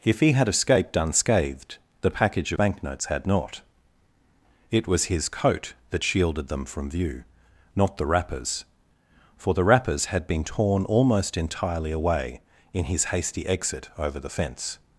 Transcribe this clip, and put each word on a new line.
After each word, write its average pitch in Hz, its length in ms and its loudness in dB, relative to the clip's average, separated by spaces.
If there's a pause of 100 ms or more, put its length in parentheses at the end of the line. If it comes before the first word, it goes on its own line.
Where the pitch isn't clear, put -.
If 110 160 2
he 156 120 6
had 127 180 4
escaped - 480 2
unscathed, 80 800 0 (240)
the - 80 2
package - 460 0
banknotes 95 500 -2
had 71 200 -4
not 92 340 0 (1080)
it 113 180 2
was 90 180 2
his 82 220 -2
coat - 460 -2 (160)
that - 120 -2
shielded 78 460 0
them 69 160 -6
from 71 260 -8
view, 76 360 -4 (500)
not 98 220 2
the 76 80 -2
wrappers, 78 580 -2 (720)
for 95 180 0
the 90 120 2
wrappers 98 400 4
had 90 200 -2
been 80 200 0
torn 98 400 0
almost 110 520 2
entirely 82 540 -2
away 78 520 -2 (300)
in 90 140 -2
his 90 200 -2
hasty - 420 -4
exit 90 500 -4
over 73 220 -4
the 69 100 -10
fence. - 480 -6 (200)